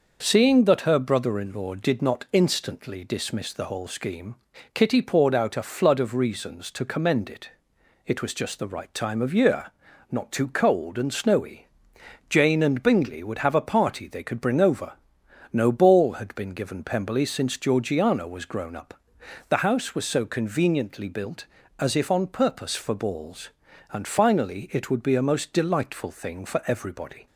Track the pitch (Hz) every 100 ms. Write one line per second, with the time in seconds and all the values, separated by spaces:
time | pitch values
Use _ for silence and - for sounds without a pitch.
0 | _ _ - 208 262 262 202 180 160 151
1 | 131 135 123 101 98 98 95 92 143 123
2 | 135 120 - 190 180 - - - - 95
3 | 87 104 - 110 - - 92 95 90 -
4 | 107 85 92 120 _ - - - 220 254
5 | - 175 139 127 110 - - - 170 135
6 | 117 123 123 98 - 87 - - 123 156
7 | 165 131 92 - - _ _ _ _ _
8 | - - 113 - 113 - 101 90 - -
9 | 110 110 127 190 247 69 - _ - -
10 | _ 120 - - 135 - 226 98 80 104
11 | 135 - 220 180 76 - _ _ _ _
12 | - - _ 160 151 160 156 131 240 220
13 | - 78 92 110 143 151 - 220 156 -
14 | 82 92 - 117 123 131 190 120 - -
15 | _ _ _ - - 117 117 120 185 185
16 | 139 - 104 - 98 92 101 95 - 113
17 | 98 117 143 - 131 - 135 127 117 143
18 | 220 139 85 90 - 107 82 82 - -
19 | _ _ - - _ 151 190 247 - -
20 | - 139 110 - 110 113 175 156 104 -
21 | 98 101 101 - - _ _ - 139 151
22 | 143 185 185 - 254 - - - - 101
23 | 110 82 78 87 - _ _ - _ 107
24 | - - 226 196 98 92 151 143 - 123
25 | 139 127 135 151 - 180 165 170 - -
26 | 87 - 92 87 92 - - 120 98 90
27 | 78 - -